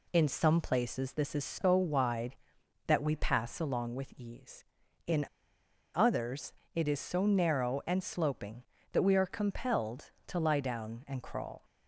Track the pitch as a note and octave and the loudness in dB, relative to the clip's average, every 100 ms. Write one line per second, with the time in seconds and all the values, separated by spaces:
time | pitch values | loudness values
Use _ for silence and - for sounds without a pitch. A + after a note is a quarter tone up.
0 | _ E3+ D3+ - D#3+ E3 - B2+ A#2+ - | _ 4 4 4 4 4 2 -2 0 -4
1 | C3+ - C#3+ D3+ - - F#3 F#3 F3+ C#3+ | -4 -2 -2 -2 -6 -2 2 2 2 0
2 | B2 A#2 B2 - _ _ _ _ - D3+ | 0 0 -4 -8 _ _ _ _ 0 0
3 | D3+ D#3 - C3 A#2+ - D3+ B2 A#2+ B2 | 2 0 2 2 0 -4 -2 -2 -2 -6
4 | C#3 - A#2 A#2 B2 - _ _ _ _ | -8 -10 -14 -14 -18 -20 _ _ _ _
5 | - D#3 - _ _ _ _ _ _ - | -2 -2 -2 _ _ _ _ _ _ 2
6 | A#3 D3 A#2 C#3 - - _ - D3 C#3+ | 2 2 -2 -6 -10 -16 _ -2 0 -2
7 | - F3+ G#3 G3 E3+ C#3+ B2 C#3 - F#3 | -2 0 2 4 4 2 0 -2 -2 -4
8 | - - D#3 C3 G#2 A2+ - _ _ - | -2 -2 -2 -2 -8 -12 -18 _ _ 2
9 | F#3+ F#3+ F#3+ - G#3 - B3+ F#3 A2 B2+ | 4 4 2 -2 -2 -2 0 0 0 -6
10 | - _ - F3 D#3+ D3 B2+ A#2+ A2 A#2 | -14 _ -6 0 2 2 0 -4 -6 -10
11 | C3+ C3+ - A#2+ G#2+ - _ _ | -6 -8 -6 -6 -6 -10 _ _